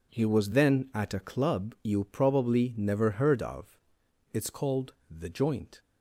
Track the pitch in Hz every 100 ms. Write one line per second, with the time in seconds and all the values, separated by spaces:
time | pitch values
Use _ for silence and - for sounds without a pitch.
0 | _ - 110 107 101 120 147 135 131 107
1 | 101 101 - - 147 113 104 - 110 101
2 | 101 - 135 139 120 120 123 107 101 101
3 | 110 101 143 131 62 67 - _ _ _
4 | _ _ _ 110 - - 143 135 131 _
5 | _ 80 82 - 139 120 82 - _ _